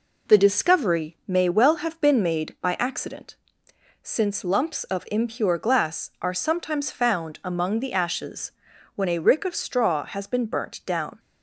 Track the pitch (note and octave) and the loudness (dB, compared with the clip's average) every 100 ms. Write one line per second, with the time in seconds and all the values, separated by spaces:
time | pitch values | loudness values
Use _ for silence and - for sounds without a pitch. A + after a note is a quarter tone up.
0 | _ _ - G#3+ G3+ - - F4+ A3 E3+ | _ _ 4 6 6 4 2 2 4 0
1 | D#3 _ - F#3 F3+ F3 C4 C4+ D#4+ - | -2 _ 0 2 4 4 4 2 -4 2
2 | D4 C4+ F3 D#3+ D#3 - F3+ - C4 C4 | 2 4 2 0 -4 -4 -4 -2 -4 -4
3 | - - - - _ _ _ _ _ _ | -10 -12 -14 -20 _ _ _ _ _ _
4 | - - G#3 G3+ F3+ G3 D#4+ - - F#3 | -8 0 0 0 0 0 0 -6 -4 -6
5 | - G#3+ A3+ - G3+ E3+ G#3+ B3+ D#3+ - | -2 -2 -2 0 0 0 2 2 2 -4
6 | - _ F3+ F3+ - E4+ E4 D4+ C#4 - | -14 _ -4 -2 -2 -2 -2 -4 -4 -2
7 | A#3+ F#3 D#3+ - F#3 F3 F3+ A3+ C4+ F#3+ | 0 0 -4 -8 -4 -2 0 0 -2 -2
8 | E3+ - D3 - - _ _ - - - | -4 -4 -8 -10 -14 _ _ -20 -16 -4
9 | F#3+ E3+ E3+ D4+ F#4 - - B3 G#3 D#3 | -2 2 4 4 0 -6 -4 0 0 0
10 | - G3 G3 B3 A3+ D3 - - - E3+ | -4 -8 -4 -4 -2 -4 -6 -10 -6 -4
11 | D3+ - _ _ | -4 -10 _ _